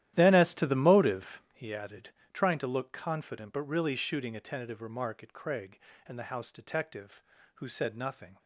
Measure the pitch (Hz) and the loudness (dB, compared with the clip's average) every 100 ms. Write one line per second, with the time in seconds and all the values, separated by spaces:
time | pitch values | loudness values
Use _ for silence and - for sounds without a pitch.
0 | _ - 180 185 170 - 147 135 147 202 | _ 6 8 8 6 2 0 4 8 8
1 | 139 95 - - _ _ 113 104 104 104 | 6 0 -8 -18 _ _ -10 -10 -10 -16
2 | - _ _ - 190 165 131 131 127 - | -20 _ _ 0 0 0 -2 -4 -4 -10
3 | 170 156 - 107 104 143 147 160 160 127 | -6 -6 -8 -12 -8 -8 -4 -2 -2 -2
4 | - 151 123 110 - 135 117 107 113 113 | -4 -4 -6 -10 -10 -10 -10 -12 -10 -6
5 | 120 107 - - 160 131 95 - - - | -6 -8 -18 -12 -8 -6 -8 -20 -20 -20
6 | - 120 117 127 117 - - 160 156 104 | -14 -12 -8 -8 -10 -14 -6 -6 -6 -12
7 | 101 - _ _ - _ 131 - 120 110 | -16 -20 _ _ -20 _ -10 -4 -4 -4
8 | 135 - 90 95 | -10 -10 -20 -20